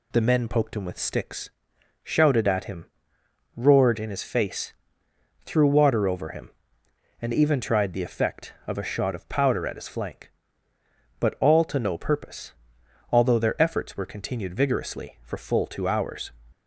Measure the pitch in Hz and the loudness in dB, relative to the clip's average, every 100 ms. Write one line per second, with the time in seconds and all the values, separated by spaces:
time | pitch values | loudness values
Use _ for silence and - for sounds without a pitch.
0 | _ 117 113 123 117 117 110 107 92 - | _ 0 2 2 2 0 0 -4 -6 -6
1 | - 117 - - - _ _ _ _ _ | -4 -4 -4 -12 -14 _ _ _ _ _
2 | - - 156 120 104 92 - 90 - _ | -6 2 4 4 2 -2 -4 -12 -14 _
3 | _ _ _ _ _ - 127 139 127 110 | _ _ _ _ _ 0 6 6 6 2
4 | 110 98 - 123 101 - - _ _ _ | -4 -8 -2 0 0 -4 -12 _ _ _
5 | _ _ _ _ - 156 147 143 147 117 | _ _ _ _ -2 2 4 6 4 4
6 | 98 90 80 80 - _ _ _ _ _ | 0 -2 -6 -10 -14 _ _ _ _ _
7 | _ _ 117 117 151 139 - 110 101 90 | _ _ -2 2 2 2 0 0 0 -4
8 | 87 - 120 - - - - 101 98 - | -8 -2 -4 -4 -20 -14 -6 -6 -4 -2
9 | 98 87 _ - 139 101 76 - - 117 | -2 -4 _ 0 2 0 -4 -6 -10 -8
10 | 98 - - _ _ _ _ _ _ _ | -8 -10 -20 _ _ _ _ _ _ _
11 | _ _ - - 135 160 165 139 107 85 | _ _ -2 2 4 4 2 -2 -2 -4
12 | - 147 - - - _ _ _ _ _ | -2 -4 -4 -16 -18 _ _ _ _ _
13 | _ 120 123 117 110 - 165 - - - | _ 2 4 2 2 2 0 0 -6 -8
14 | 95 104 - 120 92 92 139 107 - - | -8 -8 -8 -6 -4 -2 0 0 -4 -10
15 | 65 - - 117 - 117 85 - 92 107 | -10 -14 -10 -10 -2 -2 -2 -2 -2 0
16 | 95 - - - - _ | -4 -8 -14 -16 -20 _